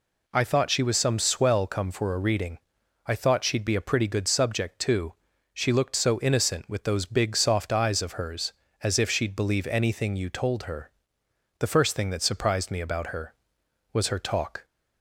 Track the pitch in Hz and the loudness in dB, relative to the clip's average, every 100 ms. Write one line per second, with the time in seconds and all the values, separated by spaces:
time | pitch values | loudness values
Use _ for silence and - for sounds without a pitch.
0 | _ _ _ 127 120 143 - - 123 113 | _ _ _ 0 2 2 2 0 0 2
1 | 127 113 - - 127 110 98 - 95 - | 0 0 -2 2 4 4 0 -2 -4 -2
2 | 101 92 101 107 87 85 _ _ _ _ | -2 0 0 0 -4 -10 _ _ _ _
3 | - 113 131 127 - 120 104 101 - 131 | -6 0 2 2 0 -2 0 -2 0 0
4 | 110 107 98 - 123 107 90 _ - 107 | 2 0 0 0 0 0 -6 _ 0 0
5 | 82 _ _ _ _ - - 123 131 - | -2 _ _ _ _ -4 2 2 2 0
6 | 127 110 135 131 - 85 - 104 - 101 | 0 2 2 2 0 -4 -8 -6 -2 -2
7 | 90 117 113 107 - 107 - 110 113 101 | 0 0 0 2 2 2 2 0 2 0
8 | 90 - 85 85 - _ _ _ 110 101 | -4 -6 -8 -6 -8 _ _ _ 0 2
9 | 110 - 107 98 104 101 92 113 113 107 | 2 0 -2 0 2 2 0 0 0 0
10 | 107 98 92 - 127 120 - 78 - _ | -2 -2 -4 -2 -2 -2 -6 -10 -10 _
11 | _ _ _ _ _ _ - 160 147 - | _ _ _ _ _ _ 2 2 2 0
12 | 98 90 - 95 113 95 - 90 85 85 | -2 -2 -2 0 2 0 -2 -6 -4 -4
13 | 82 82 80 _ _ _ _ _ _ 113 | -4 -8 -10 _ _ _ _ _ _ -2
14 | - 95 - 98 76 - _ _ _ _ | 0 -2 -2 -2 -4 -10 _ _ _ _